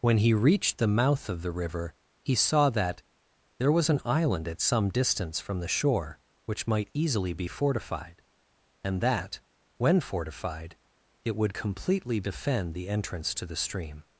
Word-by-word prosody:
When 120 -1 +5
he 115 +2 +5
reached 135 - +4
the 115 - +3
mouth 120 +5 +2
of 90 -3 -4
the 90 - -2
river, 85 -1 -5 0.3
he 135 - +1
saw 145 +4 +5
that, 90 -6 -2 0.6
there 135 +4 +4
was 165 0 +4
an 150 -4 +3
island, 140 - +1
at 80 -1 -6
some 110 -5 +3
distance 95 -8 +1
from 100 -2 -5
the 85 - -5
shore, - - +1 0.3
which 110 - -4
might 105 -3 0
easily 115 - 0
be 90 +1 -5
fortified, 90 - -3 0.6
and 95 -1 -2
that, - - -1 0.4
when 185 +2 +5
fortified, 80 - -5 0.5
it 110 -3 -1
would 105 -2 0
completely 115 - -2
defend 100 - -3
the 90 +3 -7
entrance 95 -6 -2
to - - -3
the - - -10
stream. 75 -6 -4
105 Hz, 165 wpm, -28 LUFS, 90-125 Hz, 0.6 s, When